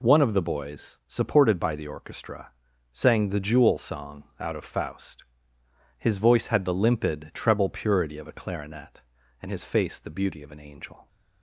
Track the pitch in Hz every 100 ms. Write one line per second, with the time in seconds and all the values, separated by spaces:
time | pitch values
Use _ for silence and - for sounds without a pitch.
0 | 120 156 127 98 82 73 69 76 - _
1 | _ - 110 151 131 92 82 76 76 73
2 | - - - 69 - _ _ _ _ -
3 | 127 113 101 101 95 123 117 80 - 76
4 | 71 73 - _ 85 78 - 101 71 -
5 | - - _ _ _ _ _ _ _ _
6 | 120 98 113 120 - 107 92 90 113 120
7 | 90 73 78 - - 104 95 - 107 98
8 | 78 76 76 - - 82 73 78 69 -
9 | _ _ _ _ 90 95 - 113 92 -
10 | - 80 95 80 73 76 73 71 - -
11 | _ _ _ _